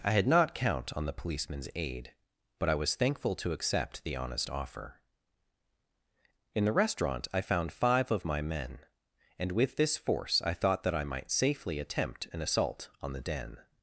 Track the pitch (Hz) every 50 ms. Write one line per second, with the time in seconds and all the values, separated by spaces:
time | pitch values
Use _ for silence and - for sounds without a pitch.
0 | - 101 107 107 95 120 156 175 165 - - - 123 117 80 64 62 - - 78
1 | 76 73 - - - 87 78 - - - 73 71 65 - - 87 82 67 64 62
2 | 62 - _ _ _ _ _ _ _ _ _ _ 87 80 78 76 76 - - -
3 | 123 135 143 - - 113 92 - - 90 80 71 - - - 85 62 - - -
4 | _ 78 69 65 64 62 62 60 - - 67 69 69 69 - 53 52 - - _
5 | _ _ _ _ _ _ _ _ _ _ _ _ _ _ _ _ _ _ _ _
6 | _ _ _ _ _ _ _ _ _ _ _ 107 104 104 113 165 214 220 - -
7 | 87 69 65 60 - - - 92 95 - 98 87 82 82 - - 123 120 123 127
8 | 127 - 117 98 - 80 76 73 76 78 80 76 65 65 67 - - _ _ _
9 | _ _ _ _ _ _ _ - 92 92 90 107 127 131 - - 151 151 - -
10 | _ - 98 60 - - - - - 85 85 - - 95 95 - - - 82 78
11 | 73 71 67 65 - - - - 135 139 147 - - 95 78 73 73 - - -
12 | 107 64 55 - - - - 82 78 - - 117 90 60 - - - - _ _
13 | - 69 67 67 65 85 78 69 58 55 53 - - _ _ _